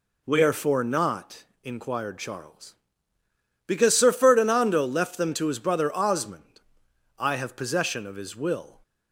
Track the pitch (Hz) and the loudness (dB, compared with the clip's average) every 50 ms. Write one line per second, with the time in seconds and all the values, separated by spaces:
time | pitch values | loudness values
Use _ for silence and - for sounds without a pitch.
0 | _ _ _ _ _ - 147 156 160 151 - - - 147 139 131 120 117 131 151 | _ _ _ _ _ 0 4 4 4 4 2 0 0 0 0 2 0 0 0 0
1 | 175 151 113 92 - _ - - - _ _ _ _ 131 120 113 - 131 123 117 | 0 0 -2 -4 -8 _ -20 -20 -20 _ _ _ _ -12 -12 -10 -8 -6 -6 -4
2 | 110 104 95 92 - 123 104 90 78 76 - _ - - _ _ _ _ _ _ | -6 -8 -8 -10 -10 -10 -10 -12 -14 -18 -20 _ -20 -20 _ _ _ _ _ _
3 | _ _ _ _ _ _ _ _ _ _ _ _ _ - 208 - 233 220 - - | _ _ _ _ _ _ _ _ _ _ _ _ _ -6 0 2 2 2 4 6
4 | - 196 - - 262 262 247 226 220 220 226 247 240 220 175 156 139 123 127 160 | 4 4 4 6 6 6 6 6 4 4 2 2 2 2 2 2 0 0 0 -2
5 | 175 - - - 175 165 147 - 156 156 139 117 113 185 180 160 151 147 - 180 | -2 -2 -2 -4 -4 -4 -2 -4 -4 -4 -4 -2 -2 -2 0 0 -2 -2 0 0
6 | 196 214 196 160 117 107 92 80 - _ _ - _ _ _ _ _ _ _ _ | 0 0 0 -2 -4 -10 -12 -18 -20 _ _ -20 _ _ _ _ _ _ _ _
7 | _ _ _ - 123 139 143 131 131 120 - - 135 117 143 175 165 - - 123 | _ _ _ -4 -4 -2 -2 -2 -6 -10 -8 -10 -6 -4 -2 -2 -2 -2 -4 -8
8 | 101 98 98 98 98 95 - 110 139 175 160 101 76 - - - _ _ _ _ | -10 -10 -12 -12 -12 -12 -10 -6 -4 -4 -4 -4 -8 -16 -20 -20 _ _ _ _
9 | _ _ | _ _